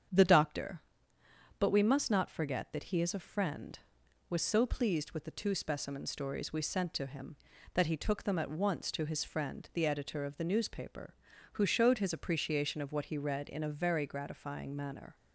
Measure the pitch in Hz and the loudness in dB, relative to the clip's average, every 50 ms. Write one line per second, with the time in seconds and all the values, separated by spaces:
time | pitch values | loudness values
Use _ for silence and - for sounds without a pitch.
0 | _ _ 190 175 190 - 185 151 151 - - - 71 - - 160 _ _ _ _ | _ _ 6 6 8 10 10 8 8 6 -2 -6 -6 -4 -8 -10 _ _ _ _
1 | _ _ _ _ _ - - - - - - _ 202 180 180 208 202 214 262 285 | _ _ _ _ _ -20 -20 -20 -20 -20 -2 _ 2 4 6 6 6 6 4 2
2 | - - 220 190 - - - - 156 139 135 107 - _ - 151 - - - 165 | 2 2 2 2 2 0 -2 -4 -2 -2 -2 -4 -4 _ -6 -8 -4 0 0 0
3 | 170 170 - 190 - - - 208 196 151 151 113 - - - - - _ _ _ | 0 0 -2 -6 -8 -4 -2 0 0 0 -2 -4 -8 -10 -12 -14 -18 _ _ _
4 | _ _ _ _ _ _ 175 170 - - - 214 247 240 - - 247 214 175 151 | _ _ _ _ _ _ -2 -2 0 2 4 2 4 2 2 0 2 2 2 0
5 | 151 - - 160 - 160 - - - 202 196 - - - 147 143 - - 139 139 | -2 -4 -8 -8 -8 -6 -10 -4 -2 -2 -2 0 -2 -4 -4 -4 -4 -6 -6 -6
6 | 147 151 - - 147 135 139 139 - - - 160 151 - - 185 180 170 - - | -6 -8 -6 -6 -4 -4 -4 -4 -6 -4 -4 -4 -4 -2 -2 -2 -2 -2 -4 -6
7 | - 131 139 139 120 - 143 _ _ - - - - - _ - 175 151 165 - | -6 -6 -6 -8 -10 -10 -12 _ _ -20 -20 -20 -20 -4 _ 0 2 2 0 0
8 | - - 208 - - 208 190 170 156 - 156 160 196 208 170 - - - - - | 2 0 0 2 0 -2 0 0 0 -2 -2 0 0 0 0 -2 -4 -6 -4 -4
9 | 156 151 160 - - - - 160 147 135 139 131 - - _ 170 160 151 147 143 | -2 -2 -2 -6 -6 -4 -4 -4 -4 -4 -6 -10 -12 -8 _ 0 0 0 0 -2
10 | 143 - - 147 143 143 143 - 165 170 190 226 226 - - - 127 - _ - | -4 -6 -6 -4 -4 -4 -4 -4 -2 0 0 0 0 -2 -6 -8 -10 -8 _ -12
11 | - - - _ _ - - - - - - - 208 - - - 233 247 254 202 | -12 -12 -16 _ _ -20 -20 -20 -20 -12 0 0 2 2 4 4 4 4 4 4
12 | 202 180 - 151 - - 165 151 - - 156 143 147 - - 151 147 135 151 151 | 0 -2 -2 -4 -2 -2 -2 0 0 0 0 0 0 -2 -2 -4 -6 -2 -2 -4
13 | 143 - 151 147 139 147 139 139 143 - - 151 156 151 147 147 175 175 170 156 | -2 -2 -4 -4 -2 -2 -2 -2 -4 -6 -6 -4 -4 -4 -4 -2 0 0 2 0
14 | 147 139 - 139 143 147 - - - 147 143 143 143 139 143 143 143 139 135 - | 0 -2 -4 -6 -6 -6 -10 -10 -8 -8 -6 -6 -6 -6 -6 -4 -4 -6 -6 -10
15 | - - - _ _ _ | -12 -16 -18 _ _ _